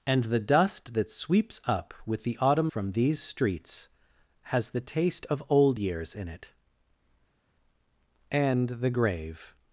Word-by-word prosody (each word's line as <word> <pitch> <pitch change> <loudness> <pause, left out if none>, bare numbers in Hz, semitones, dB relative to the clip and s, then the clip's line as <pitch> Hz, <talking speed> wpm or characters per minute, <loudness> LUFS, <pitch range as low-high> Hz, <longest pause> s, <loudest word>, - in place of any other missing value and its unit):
And 130 -2 +2
the 115 +1 +1
dust 140 - +2
that 110 -1 -1
sweeps 200 - +1
up 105 -9 -2
with 110 -1 -4
the 120 -1 -3
autumn 150 +4 +4
from 105 -11 -3
these 135 +8 +1
streets 85 -4 -3 0.6
has 125 -3 -1
the 125 - -3
taste 165 +7 -2
of 150 -1 -3
old 140 -5 +5
years 85 -5 -4
in 100 -4 -9
it, 85 +1 -15 1.8
and 130 -4 +2
the 125 +1 -2
grave. 85 -10 -2
125 Hz, 140 wpm, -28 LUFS, 105-140 Hz, 1.8 s, old